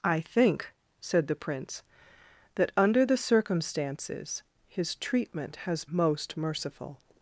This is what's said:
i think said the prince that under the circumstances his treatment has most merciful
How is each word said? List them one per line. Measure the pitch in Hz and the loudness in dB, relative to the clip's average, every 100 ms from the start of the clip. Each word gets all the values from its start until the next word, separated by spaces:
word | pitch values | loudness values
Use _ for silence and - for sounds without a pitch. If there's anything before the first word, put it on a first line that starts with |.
i | 185 160 | 0 0
think | - 226 240 156 - _ _ _ | 0 4 4 2 -8 _ _ _
said | - 175 151 | 0 0 2
the | |
prince | 151 - 135 127 - _ _ - - - _ _ | -4 -4 -6 -8 -14 _ _ -20 -20 -20 _ _
that | - 185 | 0 2
under | - 202 233 | 4 4 6
the | 262 262 | 4 2
circumstances | - 220 - 175 - - 139 139 - - - - _ _ _ | 4 2 4 -2 -2 -4 -4 -6 -8 -10 -10 -12 _ _ _
his | - 170 | -6 -4
treatment | - - 247 226 160 143 - - | -6 -2 -2 -2 -6 -8 -8 -6
has | 165 - | -6 -2
most | 175 165 151 - - | 2 2 2 -4 -6
merciful | 156 151 143 - 135 143 _ _ | -4 -4 -8 -10 -14 -14 _ _